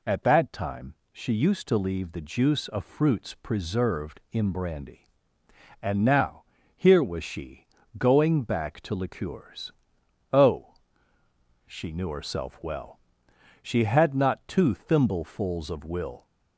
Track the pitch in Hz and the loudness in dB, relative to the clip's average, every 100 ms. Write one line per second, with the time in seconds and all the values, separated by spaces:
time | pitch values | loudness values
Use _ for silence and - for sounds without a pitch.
0 | - 98 120 151 143 - - 127 135 - | -2 -2 4 4 2 -6 -8 -8 -14 -18
1 | _ - - 110 160 202 - 110 95 95 | _ -10 -2 2 2 0 0 0 0 -2
2 | 90 82 73 - 135 147 - 104 - - | -4 -8 -8 0 0 0 -4 -8 -8 -2
3 | 151 107 - - - 110 82 110 123 80 | 0 0 -4 -18 -4 -4 -2 -2 0 -2
4 | 76 - _ 117 101 87 90 76 65 - | -6 -14 _ -2 -2 -2 -4 -6 -10 -16
5 | _ _ _ _ _ _ - - 107 101 | _ _ _ _ _ _ -20 -10 -4 2
6 | 113 139 92 - _ _ _ _ 185 185 | 4 4 0 -6 _ _ _ _ 6 6
7 | 113 85 - - 65 65 _ _ _ 98 | 4 -6 -8 -10 -12 -18 _ _ _ 0
8 | 123 139 160 156 117 92 78 - - 98 | 4 4 4 0 0 -4 -4 -10 -8 -6
9 | 92 - 92 - - - - _ _ _ | -6 -6 -8 -8 -16 -18 -18 _ _ _
10 | _ _ _ 135 135 71 - _ _ _ | _ _ _ 6 6 4 -10 _ _ _
11 | _ _ _ _ _ _ _ - 85 80 | _ _ _ _ _ _ _ -10 -8 -6
12 | 92 73 - - 65 - 82 71 - - | -4 -6 -6 -6 -8 -10 -8 -8 -10 -20
13 | _ _ _ _ - _ - 123 107 131 | _ _ _ _ -20 _ -2 0 2 4
14 | 165 139 135 110 - - 170 - - 156 | 4 2 0 -2 -2 2 2 0 0 2
15 | 120 90 80 - 95 85 78 80 76 87 | 4 0 -6 -6 -4 -4 -6 -8 -6 -6
16 | 76 60 _ _ _ | -6 -10 _ _ _